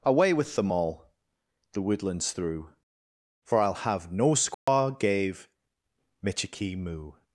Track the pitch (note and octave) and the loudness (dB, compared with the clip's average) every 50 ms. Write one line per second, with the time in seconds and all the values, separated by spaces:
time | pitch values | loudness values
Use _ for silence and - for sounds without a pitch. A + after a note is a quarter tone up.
0 | _ C#3 C3 D3+ F#3 F#3+ F3 D3+ D3 - - - G2+ F#2+ F#2 F2 E2+ E2 D#2+ - | _ 4 4 6 6 4 4 2 0 0 0 0 0 2 0 0 0 -2 -4 -8
1 | - _ _ _ _ _ _ _ _ _ _ _ _ _ _ G#2 F#2+ G2+ G#2 G2+ | -18 _ _ _ _ _ _ _ _ _ _ _ _ _ _ -4 0 0 0 0
2 | G2 F#2+ F2+ F2 - - - - F2 E2 D#2+ D#2 D#2 D#2 _ _ _ _ _ _ | 0 -4 -4 -2 -6 -6 -4 -4 -4 -4 -4 -6 -10 -14 _ _ _ _ _ _
3 | _ _ _ _ _ _ _ _ _ - A#2+ A2 G#2 G2 F#2 - - A#2 G#2 F#2 | _ _ _ _ _ _ _ _ _ 2 2 4 4 2 0 -2 -2 -2 -2 -2
4 | E2+ E2+ F2+ G2 A#2+ D3+ D#3 - - - - _ _ - C3+ C3+ C3+ C3+ C3+ - | -4 -6 -2 2 2 2 4 2 0 -2 -6 _ _ 2 2 2 2 0 -2 0
5 | - G2+ G2 G2 G2 F#2+ F2+ - - _ _ _ _ _ _ _ _ _ _ _ | 0 2 2 2 0 -2 -4 -8 -16 _ _ _ _ _ _ _ _ _ _ _
6 | _ _ _ _ - G2 F#2 - - - - - G#2 F#2+ F#2 F#2 F2+ E2+ E2 D#2+ | _ _ _ _ -6 -4 -4 -4 -8 -8 -8 -8 -6 -6 -6 -6 -8 -8 -8 -10
7 | D#2 D2+ C#2 _ _ _ | -12 -14 -18 _ _ _